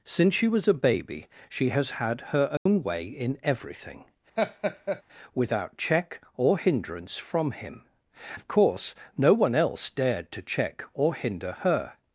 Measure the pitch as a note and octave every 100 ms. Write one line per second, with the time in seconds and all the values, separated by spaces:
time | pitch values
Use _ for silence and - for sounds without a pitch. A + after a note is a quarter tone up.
0 | - - F3+ - A3+ A3 G#3 E3 C3 G2
1 | - D#2 - - - - B2+ C3 C#3 -
2 | A2+ A#2+ - C#3+ C#3 D3 F#3+ G3+ G#2 F2
3 | F2+ C#3+ B2 C#3 D3+ B2+ C#2+ D2+ - C2
4 | - _ _ - G3+ - G3 - - F#3+
5 | _ - - - A#2+ G#2+ F#2 - - D#3+
6 | F3+ - - - B2+ F3+ F#3+ C3 E2 F2
7 | F2 - - E3+ D#3 - F2 - _ _
8 | _ - - - - - F3 F2+ - -
9 | - - C#3 D3 A#2 B2 D#3 - - -
10 | C3 G2 D#2+ - - - G2+ - - C#3+
11 | D3+ D3 B2 F2+ F#2 F2+ F#3 D3+ C2 -
12 | _